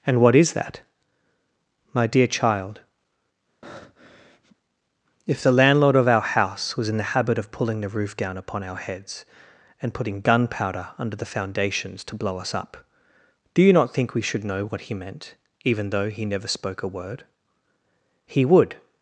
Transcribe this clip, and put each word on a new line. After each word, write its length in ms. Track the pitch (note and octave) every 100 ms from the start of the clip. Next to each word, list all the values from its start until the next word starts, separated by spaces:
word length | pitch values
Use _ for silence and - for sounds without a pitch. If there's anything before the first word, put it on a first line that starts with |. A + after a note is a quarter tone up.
And 140 | - B2+
what 160 | A#2+
is 180 | C3 E3
that? 280 | - - - _ _ _ _ _ _ _ _ _ _ _
My 140 | B2 A#2
dear 200 | C3 G#2+
child, 540 | - A#2 G2+ F#2+ G#2+ _ _ _ _ _ _ _ _ - - - _ - - _ _ _ _ _ _ _ _ _ _ -
if 160 | C#3+
the 100 | C3+
landlord 440 | B2+ C3+ D3 D3 C3
of 120 | B2
our 140 | A2+
house 540 | - B2 G2 G2+ - -
was 140 | G#2+
in 80 | G#2+
the 140 | G2+
habit 260 | C3 A#2+ A2+
of 140 | G#2
pulling 280 | - A#2 A2
the 80 | G2+
roof 280 | G#2+ G2+ -
down 200 | G2 F#2+
upon 280 | - G#2
our 120 | F#2 F#2
heads, 480 | - F#2+ G2 - - _ - _ _ _
and 120 | A#2+
putting 280 | - A#2 G2+
gunpowder 680 | A#2 A#2 A#2+ - G2 F#2 F2+ -
under 180 | A#2
the 100 | G#2+
foundations 800 | A2+ - G2 G2 G2+ - F#2+ F#2+
to 120 | - G#2+
blow 220 | G#2 F#2
us 160 | F#2
up, 240 | F#2+ - - _ _ _ _ _ _ _
do 80 | -
you 100 | F#3+
not 200 | F3 B2
think 220 | - B2
we 60 | A#2
should 240 | - A2
know 200 | G#2 F#2+
what 180 | G#2 F#2+
he 120 | -
meant, 420 | G2+ F#2+ - - _ _ _
even 260 | C3 G#2+ G2+
though 180 | G2+ G#2
he 160 | G#2
never 240 | G#2 G2+ G2
spoke 340 | - G2 F#2+
a 60 | G2
word? 360 | F#2+ F2+ B2+ - _ _ _ _ _ _ _ _ _ _
He 180 | D3
would 320 | C3 F3 A2 - _ _